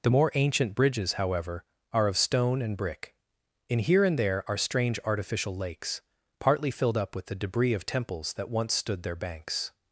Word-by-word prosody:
The 120 - +5
more 140 +6 +6
ancient 140 -6 +2
bridges, 125 -8 +3
however, 90 -3 -3 0.3
are 110 -2 +4
of 100 -2 -1
stone 125 0 +3
and 105 -3 -3
brick; - - -6 0.5
in 120 -2 +1
here 185 - +5
and 175 -8 +2
there 100 -3 +1
are 105 - -2
strange 120 +1 +1
artificial 105 -2 -2
lakes, 90 -4 -5 0.4
partly 145 +1 +3
filled 120 -2 0
up 100 -3 -3
with 95 - -7
the - - -7
debris 115 +5 +1
of 95 -3 -4
temples 95 -11 -3
that 100 +3 -7
once 115 -1 0
stood 100 -6 -1
their 85 - -4
banks. 85 -2 -4
110 Hz, 190 wpm, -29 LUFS, 95-125 Hz, 0.5 s, more